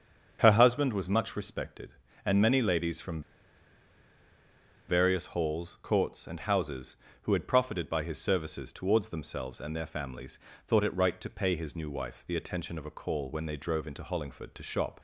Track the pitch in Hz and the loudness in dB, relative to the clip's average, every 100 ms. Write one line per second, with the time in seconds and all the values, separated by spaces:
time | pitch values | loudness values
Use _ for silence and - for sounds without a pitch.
0 | _ _ _ - 113 104 123 123 143 104 | _ _ _ 6 8 10 6 6 0 0
1 | 90 104 101 - - - 69 - 55 - | 2 0 0 -6 -6 -6 -8 -10 -16 -16
2 | _ - - 101 107 135 107 85 85 82 | _ -8 2 4 4 4 4 2 0 -4
3 | - 82 - _ _ _ _ _ _ _ | -6 -8 -8 _ _ _ _ _ _ _
4 | _ _ _ _ _ _ _ _ - 90 | _ _ _ _ _ _ _ _ 0 4
5 | 92 92 - 87 78 80 85 - - 104 | 4 2 -2 -2 -2 -2 -6 -12 0 2
6 | 82 - - 85 - 101 73 67 64 - | 2 -4 -8 -8 0 0 0 -6 -8 -14
7 | - - - 95 - 127 123 87 80 80 | -20 -10 0 0 4 2 2 -6 -2 -2
8 | 78 78 - 92 78 - 65 - 92 110 | -2 -2 0 0 0 -6 -8 -6 2 2
9 | 104 80 - 73 65 62 73 80 80 78 | 2 -6 -4 -6 -6 -6 -6 -4 -4 -6
10 | 67 64 64 - - - - 110 101 92 | -6 -8 -12 -14 -16 -20 0 2 2 2
11 | 92 - 101 - 95 82 78 82 76 69 | 2 2 -10 -2 0 0 -2 -4 -6 -4
12 | 62 - - 85 - 90 - 82 73 - | -6 -10 -4 -4 -2 -6 -4 -8 -8 -8
13 | - 78 67 76 80 76 - 80 76 71 | -4 -4 -2 -4 -4 -4 -2 -2 -2 -10
14 | - 87 71 - - - 78 104 78 - | -6 -4 -4 -10 -14 -10 -6 -2 -2 -4